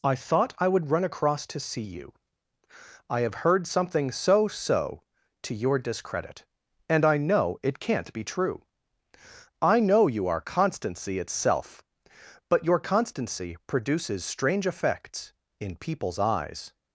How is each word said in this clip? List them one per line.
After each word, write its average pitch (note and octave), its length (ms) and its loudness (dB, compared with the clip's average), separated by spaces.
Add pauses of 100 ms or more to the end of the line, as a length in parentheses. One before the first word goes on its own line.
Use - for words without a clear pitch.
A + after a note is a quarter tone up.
'I C3+ 120 2
thought E3+ 420 0
I F3+ 80 2
would F#3 240 2
run E3 140 4
across D3 440 -2
to D3 120 -8
see - 220 -8
you. E2+ 340 -10 (960)
I A#2+ 120 0
have A2+ 200 0
heard F3 240 4
something D#3+ 460 0
so G#3 340 4
so - 560 -2 (400)
to A#2+ 140 -8
your C3 240 0
discredit, - 680 -8 (420)
and D#3+ 160 4
I D3+ 140 4
know D3 460 0
it C3+ 160 -2
can't B2 340 -4
be A2+ 100 -8
true! F3+ 380 -4 (1000)
I G3 180 6
know G#3 260 6
you G#2+ 220 0
are E2 140 0
constancy G2+ 760 -2
itself; - 640 -2 (680)
but E3+ 160 2
your E3+ 120 4
constancy B2+ 760 -2 (120)
produces A#2 580 -2
strange F3+ 400 -2
effects - 680 -4 (300)
in F2+ 160 -8
people's G2+ 400 -6
eyes!' G2 560 -2 (220)